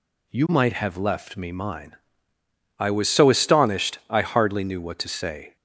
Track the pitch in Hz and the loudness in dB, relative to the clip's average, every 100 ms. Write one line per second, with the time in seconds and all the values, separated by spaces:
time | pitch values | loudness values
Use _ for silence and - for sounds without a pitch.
0 | _ _ _ 113 165 165 123 107 104 90 | _ _ _ -2 2 4 2 0 -6 -2
1 | 101 87 - - 87 90 104 82 76 - | -4 -4 -8 -12 -10 -6 -6 -8 -14 -20
2 | _ _ _ _ _ _ _ _ 101 104 | _ _ _ _ _ _ _ _ -4 -2
3 | 101 - 139 120 - 156 123 95 - - | 0 6 6 6 4 4 4 0 -6 -8
4 | _ 107 98 120 107 101 95 92 85 82 | _ -2 0 2 2 0 -4 -6 -8 -10
5 | - - 87 76 - _ | -10 -8 -8 -8 -16 _